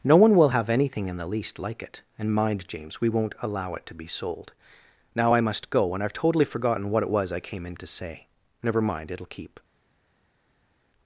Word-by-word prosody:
No 145 +4 +8
one 215 +4 +10
will 160 -5 +8
have 115 -4 +1
anything 115 -5 +1
in 90 - -6
the 85 -1 -7
least 105 +2 -4
like - - -7
it, - - -14
and 110 0 -2
mind, 105 -4 0
James, 80 -1 -10
we 115 - +3
won't 110 -1 -1
allow 95 -4 -4
it - - -9
to - - -13
be 80 0 -13
sold. - - -5 0.6
Now 115 0 +4
I 120 - +6
must 110 -3 -1
go, 90 - +2
and 100 +2 -3
I've 105 - -3
totally 165 -2 +3
forgotten 115 -6 -2
what 110 0 +2
it - - -3
was 100 -3 0
I 85 - -3
came 95 -1 -10
in 90 0 -10
to - - -13
say: - - -5 0.4
never 115 -1 +1
mind, 80 -8 -3
it'll - - -8
keep." - - -14
110 Hz, 215 wpm, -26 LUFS, 95-115 Hz, 0.6 s, one